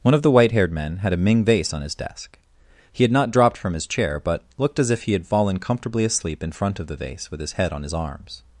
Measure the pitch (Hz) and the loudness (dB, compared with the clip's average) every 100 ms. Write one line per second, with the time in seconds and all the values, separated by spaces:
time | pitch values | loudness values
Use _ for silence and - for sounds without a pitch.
0 | 120 147 151 123 117 113 90 80 76 90 | 4 4 6 6 6 4 2 0 -4 -4
1 | 101 87 98 113 107 113 - 78 73 - | -2 2 4 4 4 2 0 -6 -8 -8
2 | 65 - - _ _ _ _ _ _ - | -10 -10 -20 _ _ _ _ _ _ 0
3 | 123 131 127 123 120 - 98 80 - - | 2 2 2 4 4 2 -6 -4 -4 -4
4 | 90 73 87 82 _ - 143 - 123 117 | -2 -2 -2 -4 _ -4 -4 0 0 0
5 | - 95 82 104 101 92 - 120 117 113 | 0 -2 0 0 0 -2 -4 -4 -2 -2
6 | 110 - 82 76 82 - 101 101 78 71 | -2 -2 -4 -6 -8 -4 -4 -4 -10 -8
7 | 67 - - 78 76 - 90 73 71 80 | -8 -10 -12 -10 -8 -4 -4 -4 -6 -6
8 | 76 69 - - _ _ | -6 -10 -16 -20 _ _